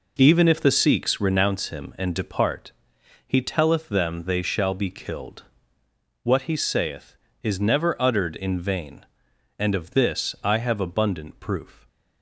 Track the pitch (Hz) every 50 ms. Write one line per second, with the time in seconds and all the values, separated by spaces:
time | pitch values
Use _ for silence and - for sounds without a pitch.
0 | _ _ _ - 131 143 165 165 170 165 156 - - 143 - - - 156 123 80
1 | - - - - 104 95 95 95 95 101 98 90 - - - 76 69 - - -
2 | 92 92 85 92 90 - - - 113 90 71 - _ - _ _ _ _ _ _
3 | _ _ - _ _ _ - 131 127 - - - 156 160 165 156 - - 101 98
4 | 87 82 85 85 82 90 92 92 87 - - - 98 95 95 92 104 90 - -
5 | - - 82 73 65 - - - - _ _ _ _ _ _ _ _ _ _ _
6 | _ _ _ _ _ 117 123 135 - - 160 147 - - - 117 90 78 71 69
7 | - - _ _ _ _ _ _ - 110 101 92 101 107 123 147 165 170 - -
8 | 127 131 117 104 90 85 80 - 95 95 92 90 87 98 95 90 78 69 67 -
9 | - _ _ _ _ _ _ _ _ _ _ - 107 104 98 92 80 - - 135
10 | 127 92 78 - - - - - - 101 107 110 120 123 113 101 98 85 85 110
11 | 107 104 92 80 78 76 - _ - - 101 82 69 - - _ _ _ _ _
12 | _ _ _ _